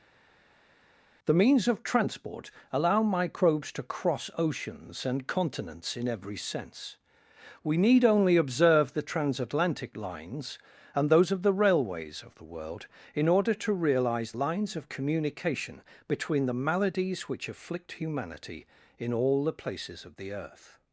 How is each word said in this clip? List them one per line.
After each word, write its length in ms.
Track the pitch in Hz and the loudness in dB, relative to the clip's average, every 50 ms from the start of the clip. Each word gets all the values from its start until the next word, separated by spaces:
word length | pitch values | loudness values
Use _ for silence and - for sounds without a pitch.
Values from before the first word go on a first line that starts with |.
| _ _ _ _ _ _ _ _ _ _ _ _ _ _ _ _ _ _ _ _ _ _ _ _ _ | _ _ _ _ _ _ _ _ _ _ _ _ _ _ _ _ _ _ _ _ _ _ _ _ _
The 80 | - 156 | 4 6
means 340 | 170 202 254 285 247 175 | 6 6 6 6 4 4
of 160 | 240 220 - _ | 2 -2 -2 _
transport 640 | - - 240 190 135 - - _ 107 - - - - _ - - _ | 0 0 2 2 0 -4 -8 _ -12 -12 -12 -14 -16 _ -20 -12 _
allow 320 | - 139 160 170 196 220 220 | -2 0 2 2 2 2 2
microbes 680 | 214 196 180 180 170 - - 185 170 151 151 143 - - | 2 0 0 -2 -2 0 4 4 4 4 2 -4 -8 -10
to 100 | - 131 | -10 -8
cross 480 | _ - - - 180 147 127 - - - | _ -10 -2 0 0 0 0 -6 -8 -4
oceans 680 | - 170 160 147 - - 113 85 73 78 82 82 - - | -2 -2 0 -2 -4 -8 -10 -10 -12 -16 -14 -12 -6 -4
and 220 | 131 123 135 131 | -2 -2 -2 -4
continents 680 | - - 185 180 156 - - 104 85 78 82 - - - | -2 -2 0 -2 0 -4 -6 -8 -8 -10 -10 -10 -8 -6
in 120 | 123 120 | -4 -4
every 280 | 123 117 101 95 101 104 | -4 -4 -4 -6 -10 -10
sense. 640 | 98 - - - 139 92 - - - - - - _ _ _ _ _ _ _ _ - - - - - _ | -8 -8 -8 -8 -8 -8 -10 -14 -16 -16 -16 -16 _ _ _ _ _ _ _ _ -20 -20 -20 -20 -8 _
We 140 | 156 156 | -2 2
need 260 | 165 190 233 254 254 240 | 4 6 6 6 8 8
only 320 | 220 214 208 196 185 175 | 6 6 6 6 6 4
observe 580 | 170 160 135 120 123 170 170 160 151 147 - _ | 4 2 0 2 4 6 6 8 6 4 2 _
the 100 | 156 147 | -6 -6
transatlantic 920 | - - 165 147 143 127 - 123 113 - 147 175 180 139 - - - _ | -4 -4 -2 0 0 0 -2 -4 -4 -2 0 0 0 -2 -4 -8 -12 _
lines, 640 | 110 107 92 90 78 78 87 113 151 131 - - - _ - - - - - - | -8 -8 -8 -8 -10 -10 -10 -10 -10 -10 -12 -14 -16 _ -20 -20 -20 -20 -6 -2
and 140 | 143 147 147 | 0 4 6
those 200 | 160 165 180 160 | 6 6 6 4
of 140 | 196 185 180 | 0 0 2
the 100 | 208 190 | 2 2
railways 720 | 190 208 202 180 156 123 98 90 82 80 76 76 - - | 4 4 4 4 4 2 -2 -4 -8 -10 -10 -12 -16 -16
of 100 | - _ | -18 _
the 140 | - - 78 | -20 -16 -12
world, 380 | 85 80 78 78 85 90 - - _ - - - _ | -10 -10 -8 -8 -10 -10 -12 -18 _ -20 -20 -8 _
in 140 | 147 151 | 0 2
order 260 | 165 175 196 190 226 208 | 4 4 4 4 2 -2
to 300 | 214 - 214 208 180 165 | -2 -2 -2 -2 0 2
realize 480 | 151 135 131 127 123 117 117 117 - | 2 2 2 2 2 0 -2 -4 -6
lines 460 | - 117 139 151 170 196 214 190 - | -4 -4 -4 -2 -2 -2 -4 -4 -6
of 120 | 165 131 _ | -10 -10 _
communication 920 | - - 135 143 156 160 156 147 143 - - 175 135 - - - - - _ _ - - _ - | -8 -4 -2 -2 -2 0 -2 -4 -4 -4 -4 -4 -4 -4 -8 -10 -14 -18 _ _ -20 -20 _ -4
between 360 | 151 - - - 160 139 139 | -4 -4 -2 -2 0 0 2
the 160 | 123 123 123 | 0 0 -2
maladies 640 | 135 151 170 185 202 190 - 190 185 190 185 - | -2 -2 0 0 0 0 -2 -2 -4 -4 -4 -8
which 260 | - - 131 - - - | -6 -8 -8 -8 -8 -12
afflict 440 | 107 - - - 165 180 _ - | -12 -14 -10 -8 -8 -8 _ -14
humanity 760 | - - 160 160 151 139 107 85 80 76 - - 85 76 - _ _ _ _ _ _ _ | -10 -8 -6 -4 -4 -6 -6 -8 -12 -14 -12 -12 -12 -12 -14 _ _ _ _ _ _ _
in 120 | 120 120 | -4 -2
all 340 | 120 113 123 135 139 139 143 | 0 2 2 2 2 2 0
the 140 | 160 156 - | -2 -4 -4
places 460 | - 127 98 90 - - 90 - - | -8 -8 -8 -8 -10 -12 -14 -16 -16
of 120 | 90 78 | -18 -16
the 180 | - 98 95 101 | -14 -12 -10 -8
earth. 440 | 101 78 71 - - - - - _ _ _ | -10 -10 -12 -16 -20 -20 -20 -20 _ _ _